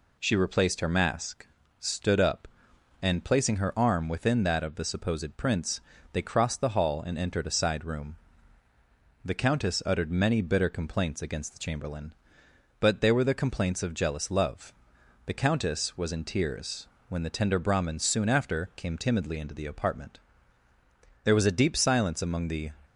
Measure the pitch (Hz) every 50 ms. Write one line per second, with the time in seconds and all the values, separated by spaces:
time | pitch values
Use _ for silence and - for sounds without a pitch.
0 | _ _ _ _ - - 110 98 92 87 - - 95 90 - - 90 82 85 92
1 | 90 82 - - - - - _ - _ _ _ _ _ _ _ - - - -
2 | - 107 101 98 95 78 - - - - _ _ _ _ - _ _ _ _ _
3 | - 95 90 85 - - 123 139 131 - 110 95 98 92 - 113 120 120 98 85
4 | 82 80 82 80 - 113 120 120 98 87 82 80 78 78 76 - 80 - - -
5 | - 90 82 76 82 76 - - - 131 113 87 78 - - - - - - -
6 | - - - 92 - - - 120 117 117 - - - 123 101 107 85 78 73 80
7 | - 87 87 76 90 90 - 90 73 78 - - - 82 78 76 78 82 78 76
8 | 73 73 80 - _ _ - - _ - - _ _ _ _ _ _ _ _ _
9 | _ _ _ _ - 92 92 - - 127 123 - - 95 - - - - 95 85
10 | 85 78 87 90 98 110 117 113 92 78 98 95 92 85 - - 82 76 - 104
11 | 92 80 71 - 82 76 80 76 73 - - - - 87 80 73 71 73 76 76
12 | 73 82 - _ _ _ _ - - _ _ _ _ _ _ _ - 107 98 -
13 | - 110 117 123 131 131 131 - 147 131 - - 101 90 90 - - 87 80 -
14 | 90 78 73 76 - - 92 95 92 67 57 - - - _ _ _ _ _ _
15 | - - _ _ _ - 117 - 127 139 165 143 - 85 76 - - - - -
16 | 87 80 82 82 78 - - 104 87 73 62 55 - - - - - _ _ _
17 | _ _ 92 87 82 80 - - 107 98 98 92 80 101 98 95 90 82 80 80
18 | - - - 117 107 107 123 143 - - 90 80 87 - _ - - 90 82 82
19 | - 127 120 104 82 80 80 78 78 71 71 78 76 73 71 - - 95 - -
20 | - - - - _ _ _ _ _ _ _ _ _ _ _ _ _ _ _ _
21 | _ _ _ _ _ 107 107 107 98 104 90 87 131 165 - - - 135 127 123
22 | 107 87 80 - 95 87 85 85 85 82 82 78 78 76 73 - - _ _